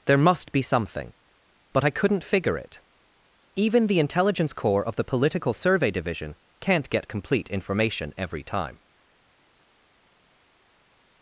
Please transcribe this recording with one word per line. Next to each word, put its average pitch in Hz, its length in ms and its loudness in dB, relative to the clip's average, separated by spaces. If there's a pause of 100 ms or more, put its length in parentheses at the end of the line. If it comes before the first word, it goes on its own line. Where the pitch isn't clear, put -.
There 139 120 4
must 165 340 2
be 135 120 0
something, 90 500 -2 (600)
but 131 120 2
I 147 60 2
couldn't 196 340 0
figure 151 340 0
it. - 240 -14 (760)
Even 220 300 2
the 196 120 4
Intelligence 175 540 2
Corps 101 320 2
of 110 100 -4
the - 80 -2
Political 135 500 0
Survey 170 380 2
Division 82 460 -6 (240)
can't 175 280 0
get - 200 -2
complete 110 400 -2
information 98 680 -2
every 85 260 -6
time. 85 360 -6 (2500)